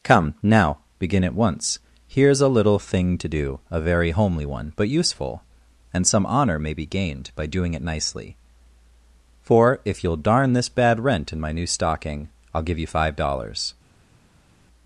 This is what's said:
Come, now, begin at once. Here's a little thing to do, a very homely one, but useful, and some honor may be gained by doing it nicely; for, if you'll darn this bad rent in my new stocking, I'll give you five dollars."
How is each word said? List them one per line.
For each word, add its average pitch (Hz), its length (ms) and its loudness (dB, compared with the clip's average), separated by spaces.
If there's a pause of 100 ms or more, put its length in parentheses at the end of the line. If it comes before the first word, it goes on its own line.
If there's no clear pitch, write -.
Come, 85 380 4
now, 101 380 4 (180)
begin 92 260 0
at 85 120 -2
once. 101 440 -2 (280)
Here's 139 340 4
a 139 60 4
little 104 320 4
thing 90 400 0
to 80 100 -8
do, 71 300 -4 (100)
a 85 100 -4
very 85 320 2
homely 85 340 0
one, 71 300 -8
but 104 140 0
useful, 135 540 -4 (500)
and 90 140 0
some 101 180 2
honor 117 320 0
may 76 160 -6
be 76 120 -8
gained 76 500 -6
by 78 100 -4
doing 87 300 -2
it 71 80 -8
nicely; 78 520 -8 (1080)
for, 120 400 4
if 101 180 -4
you'll 82 140 -2
darn 120 380 2
this 123 160 0
bad 117 320 2
rent 98 320 -2
in 80 60 -6
my 78 120 -4
new 85 140 -4
stocking, 78 640 -4 (240)
I'll 82 80 -2
give 82 160 -4
you 80 100 -6
five 78 300 -2
dollars." 69 560 -6 (1120)